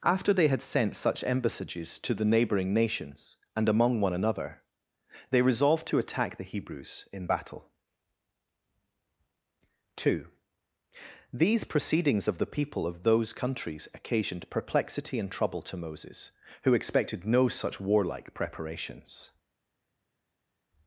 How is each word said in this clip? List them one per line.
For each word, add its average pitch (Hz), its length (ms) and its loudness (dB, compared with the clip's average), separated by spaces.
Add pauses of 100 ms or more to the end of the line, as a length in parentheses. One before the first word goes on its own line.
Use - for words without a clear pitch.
After 190 300 2
they 170 140 6
had 139 160 2
sent 110 320 0
such - 280 0
embassages 110 760 -2
to - 160 -2
the 107 100 0
neighboring 107 480 2
nations, 107 640 -2 (180)
and 110 140 4
among 117 320 4
one 92 120 2
another, 90 500 -2 (680)
they 127 140 4
resolved 139 440 4
to 143 120 2
attack 113 380 -2
the 95 60 -10
Hebrews 85 680 -8
in 92 160 -8
battle. 85 420 -4 (2250)
Two. 87 320 0 (1040)
These 196 340 2
proceedings 147 640 2
of 90 100 0
the 101 80 0
people 139 400 -4
of 87 180 -6
those 113 300 2
countries 123 600 -6
occasioned - 560 -4
perplexity - 720 -2
and 98 100 -4
trouble 95 340 -2
to - 120 -8
Moses, - 560 -8 (320)
who 127 100 4
expected 110 520 0
no 123 220 4
such - 320 -2
warlike 95 540 0
preparations. - 1000 -6 (1500)